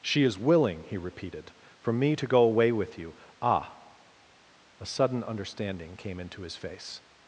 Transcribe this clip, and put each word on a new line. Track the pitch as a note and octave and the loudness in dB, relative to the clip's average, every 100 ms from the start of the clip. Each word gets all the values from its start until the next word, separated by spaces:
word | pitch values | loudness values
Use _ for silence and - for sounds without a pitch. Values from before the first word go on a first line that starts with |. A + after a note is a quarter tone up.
"She | - D3+ | 0 4
is | C3 G2 | 4 2
willing," | B2+ E3+ B2 D#2+ | 4 6 4 0
he | - G2+ | -8 -8
repeated, | F2 - F#2 D#2 - - - - | -8 -8 -10 -10 -16 -20 -20 -6
"for | - | -2
me | A#2 C#3+ | 2 2
to | D3+ B2+ | 0 4
go | B2+ | 6
away | A#2 A2 A#2 | 6 6 4
with | A2+ F#2+ - | 2 -2 -6
you! | E2 - - - | -14 -14 -20 -2
Ah!" | A#2+ F#2 C2 - - - - - _ _ _ - - - | 2 2 -2 -18 -20 -20 -20 -20 _ _ _ -20 -20 -14
A | |
sudden | G2+ - C3 B2 | -10 0 0 0
understanding | A2 A2 F#2+ - G2+ F#2 D#2+ F#2 | -4 -8 -8 -6 -6 -6 -10 -12
came | G#2 F2+ | -10 -10
into | F2+ - | -10 -12
his | F2 | -14
face. | - F2+ F#2 - - - _ | -12 -12 -12 -16 -16 -20 _